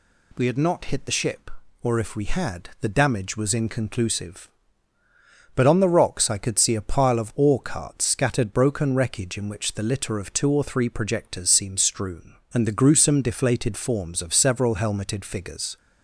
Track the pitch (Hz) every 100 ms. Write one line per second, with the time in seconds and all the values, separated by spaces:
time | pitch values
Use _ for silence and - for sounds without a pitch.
0 | _ _ _ - 123 123 165 175 - 147
1 | - - 151 - - - - _ 120 117
2 | 110 110 104 185 156 87 - - 113 101
3 | 143 107 95 - 104 117 110 - 107 -
4 | 117 - 92 - - _ _ _ _ _
5 | _ _ _ _ _ - 131 180 190 170
6 | 123 - - 104 - 110 - 110 - -
7 | 131 117 107 - 143 139 - - - -
8 | - - 127 - 110 131 131 - 143 131
9 | 123 - 90 - 104 104 - - 107 131
10 | - 107 95 - 139 147 139 131 120 -
11 | 107 113 - 92 87 - 98 95 - -
12 | 95 82 - - _ 123 110 104 135 156
13 | - 143 120 - 127 120 113 101 - 110
14 | 85 87 82 - 139 120 123 104 113 101
15 | 98 101 - 101 85 - - - _ _